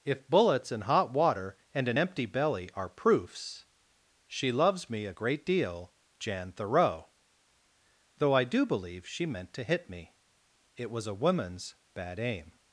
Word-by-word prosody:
"If 140 -2 -3
bullets - - +5
and - - -5
hot - - +4
water 95 0 +2 0.2
and 135 -4 -1
an 120 +4 +3
empty 155 -5 +1
belly 130 -8 -1
are 95 -2 -6
proofs, - - 0 0.6
she 130 -2 -1
loves 180 +7 +3
me 110 -2 -5
a 100 - -7
great 130 +10 -3
deal, 90 - -1 0.2
Jan 95 -1 -6
Thoreau! - - +2 1.1
Though 145 -2 +3
I 130 -2 +6
do 265 - +2
believe 90 - -5
she 170 - -4
meant 90 - -8
to - - -7
hit 175 +2 -1
me. 85 -2 -15 0.6
It 120 -3 -8
was 115 -2 -6
a 105 - -5
woman's 130 - -1 0.2
bad 90 +1 -9
aim." 110 -9 -4
120 Hz, 160 wpm, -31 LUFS, 90-145 Hz, 1.1 s, I